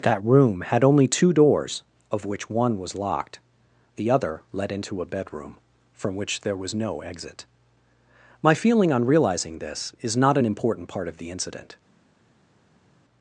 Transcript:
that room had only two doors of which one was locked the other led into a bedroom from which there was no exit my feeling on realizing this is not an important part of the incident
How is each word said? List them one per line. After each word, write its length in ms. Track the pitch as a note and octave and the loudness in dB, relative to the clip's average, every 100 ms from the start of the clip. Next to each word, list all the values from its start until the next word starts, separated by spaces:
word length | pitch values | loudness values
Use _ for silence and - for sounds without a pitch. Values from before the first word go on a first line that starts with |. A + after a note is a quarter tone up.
that 220 | - G#2 | 2 0
room 360 | G#2+ C#3 C3 F#2 | 4 6 6 2
had 220 | - A#2+ | -2 4
only 240 | C3+ C#3+ C3 | 6 6 4
two 240 | - F3+ | 4 4
doors 520 | D3+ D3+ F#2 C2 - _ _ _ | 6 6 4 -2 -12 _ _ _
of 160 | G#2+ | -6
which 240 | G2 G2+ - | -4 -8 -4
one 300 | A2 A#2+ G2+ | 0 0 -2
was 160 | F2+ | -6
locked 440 | F#2 G2 D2 - - _ _ _ _ _ - | -6 -4 -4 -6 -14 _ _ _ _ _ -6
the 120 | G#2+ | 0
other 320 | B2+ E2 D#2+ _ | 2 0 -8 _
led 200 | F#2+ G2+ | -8 -6
into 280 | G2+ - G2 | -6 -6 -8
a 60 | |
bedroom 520 | E2+ G2 F#2 D2+ C#2+ - _ _ _ | -6 -6 -8 -12 -14 -18 _ _ _
from 200 | _ A2 | _ -6
which 260 | F#2+ G2+ - | -4 -6 -6
there 140 | G#2+ | -4
was 180 | G2 F#2 | -4 -6
no 280 | G#2+ G#2+ D2+ | -6 -4 -6
exit 440 | F2 E2+ E2 - - _ _ _ _ _ _ _ _ _ | -10 -14 -16 -18 -20 _ _ _ _ _ _ _ _ _
my 140 | D#3 | 2
feeling 360 | D#3+ A3 A#3 F3 | 4 2 4 2
on 140 | B2+ | 2
realizing 540 | A#2+ D#3+ A#2 F2 E2 D#2+ | 2 4 2 -2 -8 -10
this 340 | D#2 D2 - _ | -12 -10 -12 _
is 160 | A#2+ A#2 | -4 2
not 220 | C3+ C#3+ | 2 2
an 80 | |
important 420 | A2+ G2+ A#2 F#2 F2 | 0 0 -4 -4 -8
part 220 | G#2 E2+ | -10 -10
of 80 | - | -10
the 120 | E2+ | -14
incident 460 | F2+ - - - - _ _ _ _ _ _ _ _ _ _ _ _ _ _ | -10 -10 -12 -18 -20 _ _ _ _ _ _ _ _ _ _ _ _ _ _